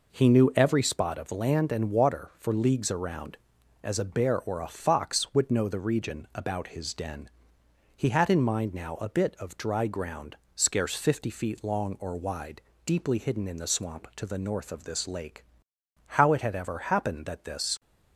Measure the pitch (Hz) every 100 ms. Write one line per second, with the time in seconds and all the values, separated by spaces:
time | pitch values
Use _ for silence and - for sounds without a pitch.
0 | _ - 127 123 131 123 135 151 - -
1 | 87 82 - 95 120 151 156 117 110 104
2 | 135 - - _ - 110 120 131 104 90
3 | 90 82 73 - _ _ _ _ - 101
4 | 98 113 127 113 - 87 80 - - 165
5 | - - - 139 135 117 104 98 104 113
6 | 101 78 78 - 92 92 85 82 78 -
7 | 80 73 76 _ _ _ _ _ _ _
8 | 139 147 175 180 123 110 110 90 82 82
9 | 107 170 190 - 92 - 110 107 113 101
10 | 87 78 73 - _ - - 101 87 -
11 | - 143 120 - 117 - 104 104 101 92
12 | 95 87 92 87 76 73 _ _ - 170
13 | 147 117 - 107 95 85 82 - 90 80
14 | - - 98 95 98 104 - 80 - 80
15 | - 90 78 - _ _ _ _ _ _
16 | _ - 147 147 120 95 90 85 - 196
17 | - 76 78 82 - 71 - - _ _
18 | _